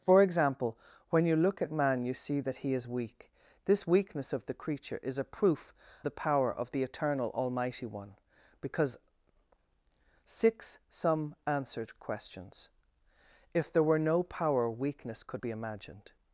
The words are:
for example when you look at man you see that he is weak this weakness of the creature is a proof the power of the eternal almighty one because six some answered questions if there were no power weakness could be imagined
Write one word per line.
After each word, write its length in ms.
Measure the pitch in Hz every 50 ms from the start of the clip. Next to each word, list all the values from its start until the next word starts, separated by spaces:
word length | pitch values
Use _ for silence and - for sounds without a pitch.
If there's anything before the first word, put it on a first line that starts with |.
for 220 | - 185 185 190 202
example 560 | 185 165 170 151 139 135 - 127 117 110 _ - - - - _ _
when 160 | - 165 170
you 80 | 170 160
look 260 | 160 165 196 202 -
at 100 | 180 151
man 340 | 156 156 143 135 131 123 120
you 100 | 123 127
see 240 | - - - 143 143
that 160 | 131 135 127
he 160 | - - 139 131
is 140 | 127 117
weak 440 | 120 120 123 120 107 _ _ - _ _ _ _ - - _ _
this 200 | - 202 202 -
weakness 480 | 170 175 196 196 - - 147 135 - -
of 140 | 127 -
the 80 | - 127
creature 440 | - - - 151 135 - - 117 - -
is 160 | 131 127 127
a 40 | 131
proof 500 | _ - - 214 190 151 - - - - _ - - - - -
the 80 | 147
power 420 | - - - 156 147 139 131 120 -
of 160 | - 120 -
the 140 | - 139 131
eternal 480 | 127 - - 156 147 143 135 123 110 -
almighty 520 | 117 131 127 127 123 123 127 123 - 127
one 280 | 110 107 101 101 101 98 _ _ _ _ _ - _ _ _
because 360 | - 135 - - 151 135 - - _ _ _ _ _ _ _ _ _ _ _ _ _ _ _ _ _ _ _ _ _ _ _ _ _
six 540 | - - - - 226 220 - - - - - _
some 460 | _ - - - 170 160 156 151 147 - _ _
answered 500 | 151 147 143 131 - - 120 113 - -
questions 720 | _ - - 110 101 - - - 95 90 95 - - - - _ _ _ _ _ _ _ _ _ _ _ _ - _ _ _ _
if 180 | 170 147 -
there 120 | - 165 156
were 140 | 156 156
no 240 | 156 156 156 160 175
power 480 | 175 - - - 170 156 143 127 120 117
weakness 540 | 113 117 135 143 143 - - 123 110 - -
could 180 | - - 104
be 100 | 123 120
imagined 600 | 110 110 113 110 107 101 - - - 101 _ - _ _ _ _